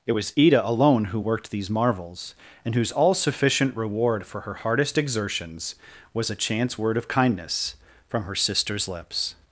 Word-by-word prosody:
It 115 - +2
was 105 -2 -2
Ida 155 +4 +7
alone 115 -1 +4
who 110 +2 -4
worked 110 +1 -3
these 100 -2 -6
marvels, 105 -6 -2 0.3
and 115 +1 -3
whose 115 -3 +1
all 165 +6 +4
sufficient 140 -6 +2
reward 110 -2 -1
for - - -10
her - - -9
hardest 140 +7 0
exertions 100 - -2 0.4
was 115 0 -1
a 105 - -5
chance 120 +3 -1
word 110 +1 -1
of 120 - -3
kindness 120 - 0 0.3
from - - -3
her - - -8
sister's 105 -2 +1
lips. 85 -2 -4
115 Hz, 170 wpm, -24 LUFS, 105-125 Hz, 0.4 s, Ida